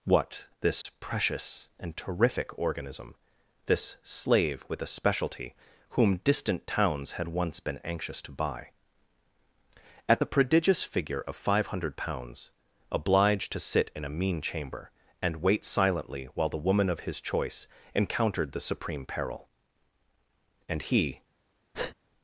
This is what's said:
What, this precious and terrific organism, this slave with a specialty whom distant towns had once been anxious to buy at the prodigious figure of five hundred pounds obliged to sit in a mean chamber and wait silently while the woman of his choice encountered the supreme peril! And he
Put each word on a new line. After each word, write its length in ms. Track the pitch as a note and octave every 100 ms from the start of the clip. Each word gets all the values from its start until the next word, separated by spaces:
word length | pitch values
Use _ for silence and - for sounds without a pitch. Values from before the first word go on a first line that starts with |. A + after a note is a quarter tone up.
What, 440 | - F2+ C2 - - _
this 280 | F2 - - _
precious 680 | - A2 - D2 - - - -
and 160 | F2
terrific 600 | - - F2+ A#2+ - C#2+ -
organism, 580 | E2 D2+ C#2 - A#1+ - _ _ _ _ -
this 300 | A2 - -
slave 640 | - - B2+ A#2 D#2+ C2+ -
with 140 | D#2+
a 60 | D#2
specialty 680 | - G2+ G2+ D#2 - B1 _ - _ _
whom 300 | - G#2+ F#2
distant 420 | - C#3 - F2+
towns 460 | - - G2 D2 C2+
had 160 | - E2
once 320 | E2+ F2 -
been 200 | - C#2
anxious 380 | - E2+ - -
to 80 | -
buy 360 | C2+ D#2 A#1+ - _ _ _ _ _ _ _ _ _ _ - - - -
at 100 | A#2
the 80 |
prodigious 560 | C#3+ C#3+ C3 D#3+ F3+ F#3
figure 380 | - - D#2+ C#2 -
of 80 |
five 320 | - - G2+ -
hundred 300 | F#2+ D#2+ -
pounds 540 | - C#2+ B1 A1+ - _ _ _ _
obliged 600 | - F2 F#2+ G2+ G#2 -
to 80 | F#2
sit 320 | - G2+ -
in 100 | D2+
a 40 | D2
mean 320 | D#2 F#2+ E2+
chamber 500 | - E2 C#2 A#1 - _ _ _
and 200 | F2+ D#2
wait 240 | F2 G#2+
silently 640 | - - G2 E2+ C2+ C#2 C2+
while 140 | - D#2
the 80 | D#2+
woman 320 | E2 G2+ F#2+
of 120 | E2+
his 180 | - D#2
choice 480 | - F2 C#2 - - - -
encountered 600 | - G2+ - A2+ G2 D2+
the 80 | C#2
supreme 440 | - - - D2
peril! 440 | C2 - C2+ A#1+ - _ _ _ _ _ _ _ _ _ _ _ -
And 120 | D#2+
he 380 | - A#2+ D2 - _ _ _ _ _ - - - _ _